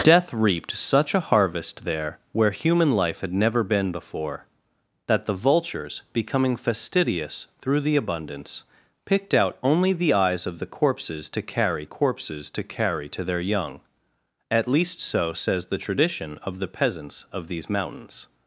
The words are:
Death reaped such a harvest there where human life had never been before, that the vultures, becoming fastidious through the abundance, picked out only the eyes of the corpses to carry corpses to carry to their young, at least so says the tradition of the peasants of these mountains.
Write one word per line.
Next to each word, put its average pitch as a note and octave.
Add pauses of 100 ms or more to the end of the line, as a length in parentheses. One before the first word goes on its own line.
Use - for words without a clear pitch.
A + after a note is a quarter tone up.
Death E3+
reaped G#2+
such -
a G3
harvest F#2+
there D#2 (140)
where A2
human E3
life F2
had F#2
never A2
been G2
before, D#2 (580)
that G#2+
the G#2
vultures, G2 (100)
becoming B2+
fastidious A2+ (120)
through C#3+
the D3
abundance, D#2+ (420)
picked G3
out G2+
only F3
the E3
eyes F#2
of F2
the F2+
corpses F2
to -
carry F2
corpses E2
to -
carry E2+
to F2+
their F2
young, F2+ (720)
at A2+
least D#3+
so E2+
says F2+
the G2
tradition F#2+
of F#2
the F#2+
peasants F2
of F2+
these E2
mountains. G#2 (200)